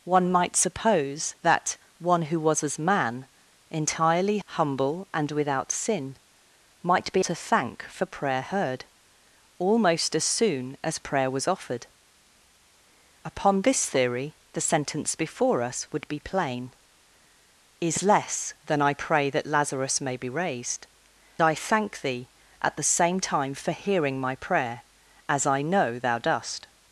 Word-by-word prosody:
One 180 0 +4
might 180 -1 +3
suppose 165 -7 +2
that - - +3 0.2
One 175 0 +2
who 165 +2 -2
was 155 -1 +2
as 150 0 -2
man, 135 - +1 0.4
entirely 165 +6 +2
humble, 150 +4 -2
and 155 -2 -1
without 145 -3 0
sin, 135 - -3 0.6
might 180 +1 +2
be 190 -1 +4
to 180 -2 0
thank 155 - -1
for - - -5
prayer 130 -2 -3
heard, 170 -6 -3 0.7
almost 180 -5 +3
as 155 - +1
soon 140 - +1
as 160 0 -2
prayer 135 -2 -1
was 135 +1 -2
offered. 185 +3 -3 1.4
Upon 195 -2 +2
this 265 +5 +4
theory 130 +3 0 0.2
the 165 - -5
sentence 150 -2 +1
before 240 - 0
us 125 +2 -4
would 150 - -6
be 150 - -5
plain: 130 -8 -4 1.1
is 170 0 0
less 200 -2 +2
than 150 -2 +1
I 145 0 +4
pray 145 -1 +1
that - - -2
Lazarus 145 -2 +1
may 130 -3 -4
be 125 0 -8
raised; 130 -4 -4 0.5
I 160 -1 +5
thank 215 +5 -1
Thee 125 -2 -5 0.3
at - - 0
the 155 - -6
same 175 +4 +4
time 140 -6 -1
for 175 - -3
hearing 155 -7 -1
my 130 0 -2
prayer, 125 -7 -2 0.4
as 145 -1 +2
I 135 0 +2
know 160 -8 +2
Thou 120 -2 0
dost." - - -2
155 Hz, 145 wpm, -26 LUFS, 135-180 Hz, 1.4 s, I